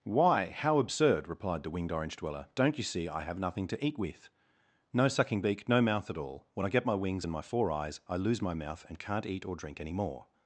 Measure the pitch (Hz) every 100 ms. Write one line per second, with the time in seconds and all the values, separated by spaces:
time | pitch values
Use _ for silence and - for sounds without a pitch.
0 | - 110 175 127 87 - 151 151 131 -
1 | 151 85 73 85 95 82 71 85 85 82
2 | 78 - 82 71 71 - 139 151 110 92
3 | 82 78 78 90 92 101 92 110 147 147
4 | 87 - - _ _ _ _ _ _ 123
5 | 131 131 127 104 104 101 - 120 117 107
6 | - 80 67 69 _ - 98 123 123 101
7 | 95 95 85 78 - 120 98 76 78 73
8 | - 92 101 117 98 82 76 78 - 82
9 | - 104 - 95 95 87 76 71 80 92
10 | 92 64 - _